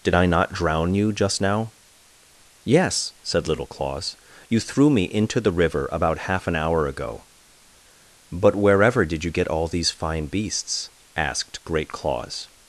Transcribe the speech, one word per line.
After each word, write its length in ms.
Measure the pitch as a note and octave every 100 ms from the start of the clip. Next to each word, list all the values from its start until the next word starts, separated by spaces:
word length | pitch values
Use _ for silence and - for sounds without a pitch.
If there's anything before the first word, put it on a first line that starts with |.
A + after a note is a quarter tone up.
"Did 100 | -
I 100 | F2
not 280 | F2+ E2+ -
drown 400 | F#2 E2+ D#2+ E2+
you 180 | G2 G#2+
just 300 | G#2 G2 -
now?" 300 | G2 G#2 A2 - _ _ _ _ _ - - _
"Yes," 500 | - D3+ E3 - - -
said 240 | - E2+ E2
Little 180 | C#2+
Claus; 520 | C2 - C#2 C#2 - - - - -
"you 100 | A#2
threw 300 | - - D3
me 140 | B2+
into 360 | F2+ G#2 G#2+ B2+
the 120 | A2
river 380 | E2+ E2 D2 C#2
about 280 | D#2+ E2+ D#2+
half 280 | - F#2+ -
an 80 |
hour 300 | E2 D#2+ E2
ago." 380 | C#2+ C#2+ A#1 A1+ - - _ - - - _ - - - _
"But 240 | F2 G#2
wherever 500 | G2+ G2+ G2 G#2+ B2
did 180 | E2 D#2+
you 80 | E2+
get 160 | E2+ F2
all 200 | D#2+ E2
these 240 | F2 E2
fine 360 | - D#2+ D#2+ D2
beasts?" 640 | F#2+ G#2+ - - - - - -
asked 480 | - D2 B1 - -
Great 280 | - D#2+ D#2
Claus. 580 | - D#2 B1 - - - -